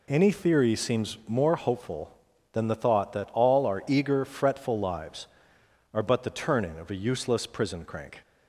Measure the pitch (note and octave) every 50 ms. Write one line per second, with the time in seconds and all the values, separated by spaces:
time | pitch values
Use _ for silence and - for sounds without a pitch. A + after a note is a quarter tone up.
0 | _ - C#3 D3+ F#3+ G#3 F3+ - - F3 E3 D3 B2+ A#2 A2 - - - A#2+ A2
1 | G#2+ G2+ - - - - A2 B2+ C#3+ D#3 E3+ E3+ - - B2 - - - F2 D2+
2 | D#2+ - - _ _ _ _ _ _ _ _ A2+ A2+ A2 A2 - - B2 A2+ G2+
3 | G2 - - G#2 G2 - - A#2 A#2+ B2+ C3 C#3 C#3 A2 G2 G2 - - C#3 C#3
4 | C#3 C#3 C#3+ C3+ C3 C3 - - C#3 C3+ C3+ - - - A#2 G#2+ G2+ F#2 F2 D#2+
5 | D#2 D2+ - - - _ _ _ _ _ _ _ _ _ _ _ _ _ - G#2+
6 | G#2+ F#2+ B2+ B2 - G#2+ - - - - D3 A#2+ G2+ E2 D#2 D#2+ D#2+ - G2+ F#2+
7 | G2 A#2+ C3 B2+ - - A#2+ A2 - - - - A2+ F#2 F#2 E2+ D#2+ - - D#2
8 | C#2+ C#2 - - _ _ _ _ _